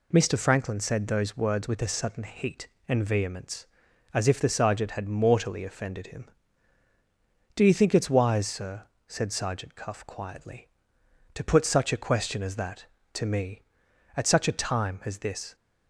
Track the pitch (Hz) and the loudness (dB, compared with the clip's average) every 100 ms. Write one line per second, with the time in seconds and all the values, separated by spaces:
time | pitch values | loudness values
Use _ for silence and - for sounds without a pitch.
0 | _ 170 - 127 - 131 - 104 - 110 | _ 4 4 0 4 2 2 -6 -2 -2
1 | 104 107 104 - 110 104 104 113 110 - | 0 0 -2 0 0 0 -2 -4 -2 -2
2 | 113 - 110 - 131 - - _ - 120 | -4 -6 -12 -8 -8 -8 -20 _ -4 -2
3 | 101 104 92 90 - - - _ _ _ | 0 0 -2 -6 -12 -14 -14 _ _ _
4 | _ 120 110 135 135 - 113 107 104 - | _ 2 2 2 0 2 2 2 -2 -6
5 | 101 104 110 117 - 98 95 - 101 90 | -4 2 4 4 0 -8 -10 -10 -10 -10
6 | - - - _ _ _ _ _ _ _ | -12 -16 -18 _ _ _ _ _ _ _
7 | _ _ _ _ _ - 202 180 202 175 | _ _ _ _ _ 4 6 6 6 4
8 | - 131 120 110 98 - 98 101 - _ | 4 4 4 2 -2 -6 -10 -12 -16 _
9 | _ - 107 - 98 92 - - - 104 | _ -6 -6 -4 -6 -8 -12 -14 -14 -14
10 | - - 95 - - - _ _ _ _ | -16 -12 -12 -12 -16 -18 _ _ _ _
11 | _ _ _ - - 160 - 143 - 120 | _ _ _ -10 4 4 4 0 2 -4
12 | - 120 - 107 95 101 92 - - _ | 0 0 0 -6 -6 -6 -8 -10 -20 _
13 | _ - 110 104 95 101 _ _ _ _ | _ -6 -2 -2 -4 -12 _ _ _ _
14 | _ - - 165 - - - 120 101 92 | _ -4 2 4 2 -4 -2 -2 -2 -4
15 | 107 101 104 92 - - _ _ | -10 -6 -8 -8 -12 -18 _ _